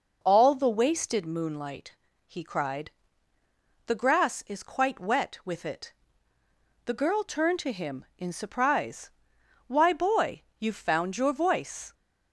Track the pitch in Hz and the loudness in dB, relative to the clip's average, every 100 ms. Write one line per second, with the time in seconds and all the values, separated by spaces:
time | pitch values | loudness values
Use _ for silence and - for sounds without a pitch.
0 | _ _ 190 202 262 269 262 214 262 330 | _ _ 6 8 8 6 2 4 2 0
1 | - 220 160 165 160 147 143 139 - _ | -2 -4 -2 -4 -4 -6 -8 -10 -16 _
2 | _ _ _ 180 160 165 139 139 156 _ | _ _ _ -12 -6 -4 -2 -6 -10 _
3 | _ _ _ _ _ _ _ _ - 226 | _ _ _ _ _ _ _ _ -6 0
4 | 254 320 285 - - 202 - - 269 - | 2 4 2 -2 -12 -12 -10 -2 -2 -2
5 | 180 269 - - - 170 165 - - _ | -2 0 0 -8 -10 -8 -8 -10 -14 _
6 | _ _ _ _ _ _ _ _ - 233 | _ _ _ _ _ _ _ _ -8 -2
7 | 294 427 415 - 320 359 285 185 156 135 | 0 0 -2 0 0 0 -4 -6 -6 -8
8 | - _ 180 165 - - 262 262 120 - | -14 _ -8 -6 -8 0 0 2 -2 -12
9 | - _ _ _ _ _ _ 269 339 320 | -20 _ _ _ _ _ _ 2 4 4
10 | 359 440 160 - _ _ 220 208 - 160 | 2 2 0 -4 _ _ -6 -4 0 0
11 | 180 190 269 269 349 202 139 - - _ | 0 0 -2 0 0 0 -4 -14 -16 _
12 | _ _ _ | _ _ _